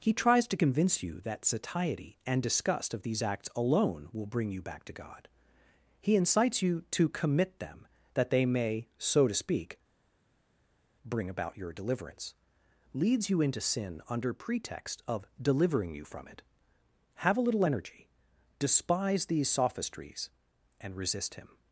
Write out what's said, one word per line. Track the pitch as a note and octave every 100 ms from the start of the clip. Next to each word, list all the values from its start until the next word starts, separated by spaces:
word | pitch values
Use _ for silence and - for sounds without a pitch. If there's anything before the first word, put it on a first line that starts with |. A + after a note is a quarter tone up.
He | -
tries | - A#3+ A#3+ A#3
to | F3
convince | D3+ B2+ F3+ -
you | F2 D#2+
that | A2 G#2+
satiety | - A2+ - F3 F3+ F#2+ - _
and | - C3
disgust | A#2+ - - E3+ -
of | A2
these | A2+ A2
acts | A2 G2+ -
alone | - A#2+ E3 G3+ D#2 D2
will | G#2+
bring | G#2 A#2+ G#2+
you | F#2+
back | F2 E2
to | -
God; | - E2+ - - _ _ _ _ _ _ _
he | -
incites | G#3 F3 G#3 B3 -
you | F#3 E3+ -
to | - D#3+
commit | - D#3 C#3+ F#3 _
them | D#2 D2+ - _ _
that | - B2
they | C3
may, | B2+ B2 A2+ A2 A2+ _
so | - D3+ C3
to |
speak, | G2+ - F2+ E2 - _ _ _ _ _ _ _ _ _ _ _ _ A2+
bring | A2+ F#2
about | F#2 E2+ -
your | F2+
deliverance; | E2 G2 B2+ D#2+ - - _ _ _ _ _ _
leads | C3 F#3+ B3 G3
you | F#3
into | D3 A#2+
sin | - B2 G2 D#2+ -
under | A#2+ B2
pretext | A#2 - A#3+ - E2 - - -
of | A2+ - -
delivering | B2+ C3+ F3 C#3 F2+
you | D2
from | - - D2
it. | - _ _ _ _ _ _ _ -
Have | F3 G#3
a |
little | A#3+ A3
energy, | F3 A#2 - - _ _ _ _ _ _
despise | C#3 - - F3 G3 G3 -
these | D#3+ C3+
sophistries | - B2+ - - - D2 - - _ _ _ _ _
and | G2+ F#2
resist | F#2 G2+ -
him." | - F#2 _ _